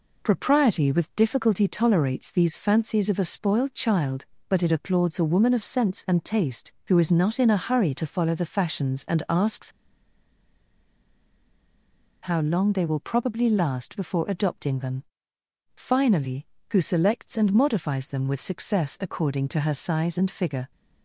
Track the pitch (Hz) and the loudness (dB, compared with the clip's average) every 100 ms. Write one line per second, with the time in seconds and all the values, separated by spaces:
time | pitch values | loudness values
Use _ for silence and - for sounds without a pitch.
0 | _ _ - 180 - 285 277 - 139 147 | _ _ -2 0 2 4 4 2 2 0
1 | 160 - 220 262 226 202 202 - 233 196 | -2 0 0 2 0 2 0 2 2 2
2 | 135 127 - - 170 - - 214 214 214 | 0 -2 -4 0 0 0 0 0 2 -2
3 | 196 196 175 - 202 214 269 - 233 196 | 0 0 -2 -2 0 0 -2 -2 0 0
4 | 139 131 - - _ 185 170 160 - 180 | 0 -4 -10 -20 _ 0 2 0 0 0
5 | 175 - 160 180 240 247 - 254 214 - | 0 0 0 2 2 0 0 0 0 -2
6 | - 175 - 208 151 120 - _ - 175 | 0 -2 0 -2 -2 -4 -10 _ 0 2
7 | 165 170 190 - 240 202 - 254 175 131 | 4 2 2 2 2 2 0 0 0 -2
8 | 156 - 165 165 170 - 170 - 135 131 | -4 -2 -2 -2 -2 -2 -2 -2 -2 -2
9 | - 165 - 170 214 - - _ _ _ | -2 -2 0 0 0 -2 -8 _ _ _
10 | _ _ _ _ _ _ _ _ _ _ | _ _ _ _ _ _ _ _ _ _
11 | _ _ _ _ _ _ _ _ _ _ | _ _ _ _ _ _ _ _ _ _
12 | _ _ - 170 151 170 202 196 165 151 | _ _ -4 0 0 0 0 0 0 -2
13 | - 240 233 220 240 208 160 127 - - | -2 -2 -2 -2 0 2 0 -2 -6 -8
14 | 185 175 165 190 196 - 143 135 127 131 | -4 -2 -2 -2 -2 -2 -4 -4 -4 -6
15 | - _ _ _ _ _ _ - - 262 | -10 _ _ _ _ _ _ -20 -2 2
16 | 269 175 127 131 - - _ 196 - 170 | 4 2 0 -8 -10 -20 _ 0 2 2
17 | 185 233 - 220 208 208 285 220 - 135 | 2 0 -6 -2 2 2 2 0 -2 -4
18 | - 135 135 139 - 180 - 202 143 - | -4 -4 -4 -4 -4 -4 -2 0 -2 -4
19 | - - 151 139 135 156 151 143 - 160 | -8 -2 -2 -2 -2 -2 -2 -2 -2 -2
20 | 165 160 185 - 175 131 131 _ _ _ | -2 -2 -2 -2 -4 -4 -8 _ _ _